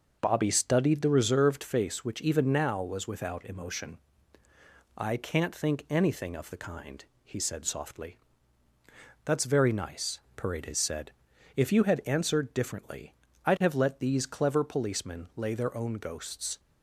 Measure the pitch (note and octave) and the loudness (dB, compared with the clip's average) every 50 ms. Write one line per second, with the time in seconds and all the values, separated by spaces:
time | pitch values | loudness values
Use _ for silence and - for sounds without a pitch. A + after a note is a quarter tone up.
0 | _ _ _ _ - G#2 A2+ A#2 A2 G2+ G2+ - - - B2 B2+ C3 D3 D#3 C#3+ | _ _ _ _ 0 0 2 2 2 2 2 0 2 4 4 4 6 4 2 4
1 | D3+ D3 D3 C3+ A2+ G#2 B2+ C3+ C#3 C#3+ C#3 - - - - B2 G2+ F2 - - | 4 4 6 6 6 6 4 6 6 4 4 0 -8 -2 0 0 0 0 -4 -6
2 | - A#2+ A2 - - D#3 D3+ D3+ C3+ C3 C3+ D3 D#3 C3+ G#2+ F#2+ F#2 F2+ F#2 G2 | -6 -6 -6 -2 0 2 4 4 4 4 2 2 2 0 0 -2 -4 -4 -6 -6
3 | - - G#2 - - F2 F2+ F2 - - F#2+ F#2 F2 F2+ - - - D#2 E2 - | -6 -6 -6 -6 -6 -6 -6 -8 -10 -10 -10 -10 -8 -8 -8 -8 -10 -10 -14 -18
4 | _ _ _ _ _ _ - _ _ _ _ _ - - - - _ _ _ - | _ _ _ _ _ _ -20 _ _ _ _ _ -20 -20 -20 -20 _ _ _ -6
5 | G#2+ A2 A#2 B2 - - - D#3+ E3+ F3 - - - D3+ D3 C#3 - _ D3 D#3+ | -4 -4 -4 -4 -4 0 0 0 0 0 -4 -4 -2 -2 -2 -2 -4 _ 0 2
6 | F#3+ D#3+ - - - F2 E2+ D#2+ D#2 - - - - - E2+ D2+ C#2 C#2+ C2+ C2+ | 2 2 0 -2 -8 -8 -8 -10 -10 -12 -12 -12 -10 -10 -10 -10 -12 -12 -14 -16
7 | - _ _ _ _ _ - G#2 - - E2+ D#2+ D#2 - - D2+ D2 - - - | -18 _ _ _ _ _ -8 -4 -4 -4 -4 -4 -6 -6 -6 -6 -10 -10 -10 -12
8 | D#2 E2 - _ _ _ _ _ _ _ _ _ _ _ _ _ _ - - - | -12 -12 -14 _ _ _ _ _ _ _ _ _ _ _ _ _ _ -20 -20 -20
9 | - - - _ _ - D#3 D3 - B2+ C#3+ C#3+ C3+ B2 A2 G2+ F#2 - - - | -20 -20 -20 _ _ -2 0 0 2 4 4 6 6 6 4 2 -2 -6 -6 -6
10 | - - - - _ _ _ - - F#2+ F2 D#2 D2+ - D2+ - - - D#2+ D2+ | -6 -6 -6 -8 _ _ _ -6 -4 -4 -4 -4 -6 -4 -2 -2 -2 -2 -2 -6
11 | D2 - _ _ _ _ _ _ - - _ - C3 - F#3+ A3 G#3+ G3+ F3+ C#3 | -6 -10 _ _ _ _ _ _ -20 -6 _ 2 2 6 6 4 6 6 2 2
12 | - - C3+ D#3+ E3+ - - D3+ D3 B2 _ C3 A#2+ - - G2+ - - D2 C2+ | 2 -2 -2 0 0 2 0 0 0 0 _ -2 -2 -2 -4 -12 -10 -12 -12 -12
13 | - - _ _ _ _ _ _ _ D#3+ F#3 - F#3 F3 D3 C3 C3 C#3 C3+ _ | -12 -16 _ _ _ _ _ _ _ 2 2 4 4 2 4 4 2 2 2 _
14 | C3 B2+ C3+ C3 B2+ - - - D3 C#3+ C3+ D3+ D3 D3 - C#3+ A#2 G#2 G2+ - | -2 0 0 0 -2 -4 -2 0 0 2 2 2 0 2 -2 -2 -2 -2 -4 -4
15 | - F#2+ F2 E2+ E2+ - _ A2+ A2 A2 A#2 A2+ A#2+ B2 - A#2 A#2 A#2 A2+ G#2 | -6 -6 -10 -10 -12 -12 _ -6 -4 -2 -2 -2 -2 -2 -2 -4 -4 -4 -4 -6
16 | - E2 E2 D#2 - - - - - - - _ _ _ _ _ | -6 -8 -10 -8 -10 -12 -10 -8 -8 -8 -8 _ _ _ _ _